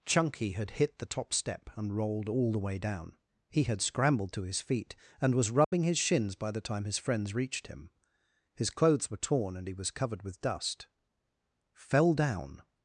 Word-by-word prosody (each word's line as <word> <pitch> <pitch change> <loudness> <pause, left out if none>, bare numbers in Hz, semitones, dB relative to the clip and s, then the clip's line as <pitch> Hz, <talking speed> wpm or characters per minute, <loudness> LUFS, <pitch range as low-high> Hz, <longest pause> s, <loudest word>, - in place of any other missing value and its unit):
Chunky 155 - +2
had 100 0 -5
hit 145 -1 0
the - - -6
top - - -5
step - - -1
and 105 -1 -4
rolled 105 0 -2
all 120 0 +2
the 110 - 0
way 100 -1 -3
down. 95 -5 -6 0.3
He 150 - +3
had 110 -6 -2
scrambled 120 -5 +2
to 105 - -5
his 95 +1 -2
feet 125 -6 -3 0.3
and 130 -1 +4
was 125 -3 +3
rubbing 155 +6 +5
his 170 -1 +2
shins 100 -9 +3
by 110 +1 -4
the 110 0 -5
time 105 -2 -4
his 105 -1 0
friends 105 -6 -2
reached 130 +2 -3
him. - - -15 0.6
His 115 -4 0
clothes 160 - +4
were 105 - -8
torn 100 -4 0
and 90 0 -10
he 95 - -6
was 95 -1 -3
covered 110 -7 -4
with 95 -2 -11
dust. - - -3 0.9
"Fell 160 +5 +4
down 115 - -1
110 Hz, 195 wpm, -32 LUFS, 100-135 Hz, 0.9 s, rubbing